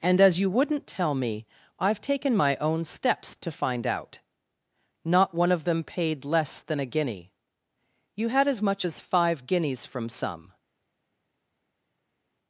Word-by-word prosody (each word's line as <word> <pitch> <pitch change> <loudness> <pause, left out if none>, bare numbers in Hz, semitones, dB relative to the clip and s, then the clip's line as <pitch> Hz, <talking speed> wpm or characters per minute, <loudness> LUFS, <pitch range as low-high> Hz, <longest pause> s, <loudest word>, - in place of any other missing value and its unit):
And 180 +2 +4
as 190 -3 +8
you 195 0 +3
wouldn't 280 +9 +1
tell 170 -6 -1
me, 115 -5 -3 0.3
I've 205 +2 +1
taken 275 -3 +1
my 140 -8 +4
own 160 +2 0
steps 250 +10 -2
to 170 - -6
find 125 -5 -2
out. - - -4 0.8
Not 180 +2 +4
one 175 +1 +3
of 175 -3 +1
them 165 0 0
paid 160 -4 -3
less 155 -1 0
than 155 -3 -3
a 140 - -1
guinea. 115 - -3 0.8
You 225 +3 -1
had 275 +3 +4
as 265 -7 0
much 195 -2 0
as 170 -4 -4
five 170 -7 +1
guineas 150 -7 0
from 120 -3 -6
some. 90 -5 -7
165 Hz, 155 wpm, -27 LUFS, 140-195 Hz, 0.8 s, as